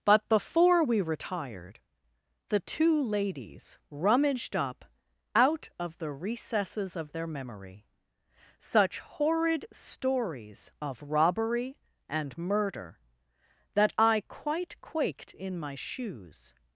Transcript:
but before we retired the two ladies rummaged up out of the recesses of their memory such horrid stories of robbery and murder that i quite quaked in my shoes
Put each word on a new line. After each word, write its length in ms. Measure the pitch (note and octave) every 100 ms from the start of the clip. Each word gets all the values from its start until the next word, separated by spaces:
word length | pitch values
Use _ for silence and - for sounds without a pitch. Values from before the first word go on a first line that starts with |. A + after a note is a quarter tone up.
but 240 | - G#3+ _
before 560 | G#3+ - E4 F4+ F4
we 180 | C4+ A3+
retired 760 | D#3+ D#3 - F3+ C3+ F#2+ F2+ - _ _ _ _ _ _ _
the 100 | G3+
two 420 | - - E4 D#4
ladies 760 | B3 G#3 G3+ D#3+ F#2+ C#2+ - - _
rummaged 640 | C#3+ F#3 B3+ C#4+ B3+ -
up 300 | F3+ C3+ - - _ _ _ _
out 340 | G#3+ C4+ D#4+ - -
of 200 | F3 -
the 120 | D3+
recesses 840 | C#3 F#3 A#3 - A3 G3 A3 F#3+
of 180 | F3+ D3+
their 140 | E3 E3
memory 580 | D3 B2+ G#2 F#2+ G2+ _ _ _ _ _ _ - _
such 420 | - A3 F#3+ -
horrid 680 | - - D4 D#4+ E4 D#4+ -
stories 1000 | - - - C4 C4 G#3+ C3+ G#2 G2+ - _
of 220 | D3 B2+
robbery 760 | C#3+ D3+ E3 F3+ A3+ A#3 B3+ C#4 _ _ -
and 280 | D#3 C#3+ D3+
murder 640 | F3+ G#3 G3+ A#2 E2+ - _ _ _ _ _ _ _
that 200 | - G#3 -
i 260 | A3+ A3 -
quite 480 | - D4+ D#4+ F4+ -
quaked 520 | - D#4+ A#3 - -
in 240 | - F#3+ F3+
my 180 | D3
shoes 800 | C#3 - - A#3+ B2 F2 - - _ _